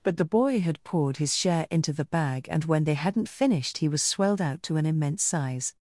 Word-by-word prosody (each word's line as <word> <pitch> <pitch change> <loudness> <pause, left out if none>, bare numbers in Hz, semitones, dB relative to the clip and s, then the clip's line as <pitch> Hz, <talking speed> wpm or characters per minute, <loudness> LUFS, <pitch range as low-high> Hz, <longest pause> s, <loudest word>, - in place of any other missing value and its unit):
But 190 -3 0
the 180 - +2
boy 235 - +2
had 165 -3 -3
poured 140 -6 -1
his 150 -2 +1
share 170 -4 +1
into 160 -2 0
the 150 0 -4
bag 140 -5 -2
and 155 - -1
when 155 -1 +2
they 155 -1 +2
hadn't 195 +10 -1
finished 235 - 0
he 160 - 0
was 150 -1 0
swelled 200 +3 +2
out 155 0 -3
to 160 - -2
an 155 - +1
immense 155 +2 -1
size. 130 -8 -1
160 Hz, 230 wpm, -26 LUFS, 150-185 Hz, -, the